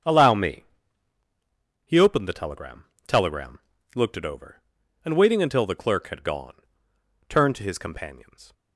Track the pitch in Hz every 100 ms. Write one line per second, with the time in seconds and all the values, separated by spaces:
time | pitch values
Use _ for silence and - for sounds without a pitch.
0 | 165 156 135 107 90 - _ _ _ _
1 | _ _ _ _ _ _ _ _ _ 165
2 | 202 - 92 - 76 73 69 58 _ _
3 | - 123 90 73 64 64 _ _ _ 127
4 | 113 - 78 69 - _ _ _ _ _
5 | 165 160 208 220 160 131 98 104 - 95
6 | - - - 73 64 - _ _ _ _
7 | _ _ _ 156 143 123 98 85 85 80
8 | 78 64 - _ - _ _